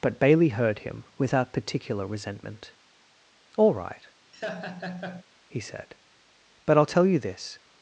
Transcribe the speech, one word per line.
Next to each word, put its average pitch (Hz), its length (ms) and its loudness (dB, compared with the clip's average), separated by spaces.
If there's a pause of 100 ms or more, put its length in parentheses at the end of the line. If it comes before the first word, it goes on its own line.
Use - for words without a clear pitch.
But 120 180 -2
Bailey 160 300 6
heard 110 300 0
him - 240 -12 (160)
without 131 340 0
particular 110 540 -6
resentment. 104 680 -10 (840)
"All 214 180 6
right," - 320 -10 (1400)
he - 140 -8
said. - 340 -14 (720)
"But 151 140 6
I'll 147 80 6
tell 175 180 4
you 190 140 2
this. - 400 -8 (220)